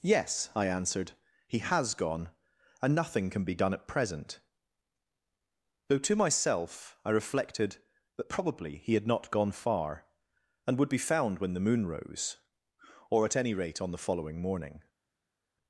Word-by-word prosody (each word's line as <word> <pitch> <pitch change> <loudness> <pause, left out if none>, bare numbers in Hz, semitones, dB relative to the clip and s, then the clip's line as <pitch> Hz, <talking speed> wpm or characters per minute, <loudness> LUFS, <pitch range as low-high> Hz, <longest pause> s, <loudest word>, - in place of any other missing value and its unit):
"Yes," 215 +5 +3
I 100 -2 +2
answered, 90 0 0 0.4
"he - - -1
has - - +2
gone 80 +1 -3 0.5
and 135 +3 +4
nothing 165 - +1
can 100 +1 -2
be 95 -1 -2
done 95 +2 +2
at - - -7
present," - - -2 1.5
though 140 -1 +5
to 175 +10 +3
myself 150 - +2
I 110 - -1
reflected 110 0 0 0.4
that - - -6
probably 75 -4 -3
he 115 +7 -2
had 110 0 +3
not 115 -1 +1
gone 105 -1 +3
far - - -2 0.6
and 125 +1 +2
would 145 0 +5
be 130 - +2
found 125 - +2
when 95 -2 -2
the 90 - -3
moon 110 +1 +3
rose, 80 - -4 0.7
or 110 -1 +5
at - - +1
any 125 -4 +2
rate 90 -3 -4
on 95 -2 -3
the 90 - -6
following 85 -3 -3
morning. 85 -5 -4
100 Hz, 155 wpm, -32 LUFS, 90-120 Hz, 1.5 s, though